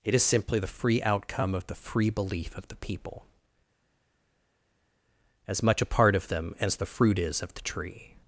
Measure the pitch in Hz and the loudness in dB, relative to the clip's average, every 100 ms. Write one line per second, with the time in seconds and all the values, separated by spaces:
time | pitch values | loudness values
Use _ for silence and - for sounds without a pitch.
0 | - 120 - 120 - 110 95 - 123 113 | 2 2 4 2 2 -2 -2 -2 2 2
1 | 110 101 - - 95 95 - - - 117 | 2 0 -2 -2 -2 -2 -6 -14 -4 2
2 | 110 107 98 92 82 - - - - 90 | 2 0 -4 -4 -6 -10 -14 -12 -8 -8
3 | - - - _ _ _ _ _ _ _ | -8 -14 -18 _ _ _ _ _ _ _
4 | _ _ _ _ _ _ _ _ _ _ | _ _ _ _ _ _ _ _ _ _
5 | _ _ _ _ - 101 110 107 98 - | _ _ _ _ -6 0 2 2 2 4
6 | 110 95 - 85 82 - 101 - - - | 6 4 -2 -6 -4 -4 -4 -2 -6 2
7 | 113 92 85 - - - - - 87 87 | 4 4 0 -4 -8 -10 -10 -8 -10 -12
8 | - - | -20 -20